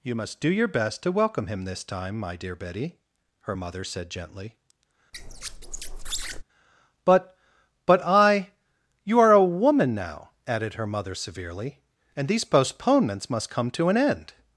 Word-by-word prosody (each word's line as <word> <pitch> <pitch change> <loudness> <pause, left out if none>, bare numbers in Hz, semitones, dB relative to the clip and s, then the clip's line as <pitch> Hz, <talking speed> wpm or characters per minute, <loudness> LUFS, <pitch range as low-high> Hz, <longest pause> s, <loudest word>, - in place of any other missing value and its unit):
'You 125 -4 -6
must 105 -2 -8
do 150 - +1
your 220 +7 +2
best 110 - -3
to 180 - 0
welcome 220 +3 0
him 105 -4 -8
this 90 -1 -8
time, 95 +2 -8
my 90 -6 -8
dear 90 +1 -10
Betty,' 105 - -9 0.4
her 105 - -7
mother 90 0 -9
said 90 -2 -9
gently. 95 +5 -13 2.5
'But 185 0 +4 0.5
but 180 0 +6
I' 200 +1 +5 0.5
'You 225 +3 +3
are 220 -2 +9
a 200 -2 +9
woman 185 - +3
now,' 85 -7 -10 0.2
added 110 -1 -3
her 110 -1 -6
mother 105 -3 -6
severely, 95 - -10 0.4
'and 140 -1 -4
these 225 +2 +1
postponements 135 - +2
must 115 -2 -4
come 120 0 -3
to 165 +6 -1
an 190 - +3
end.' 285 +4 0
115 Hz, 150 wpm, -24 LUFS, -, 2.5 s, are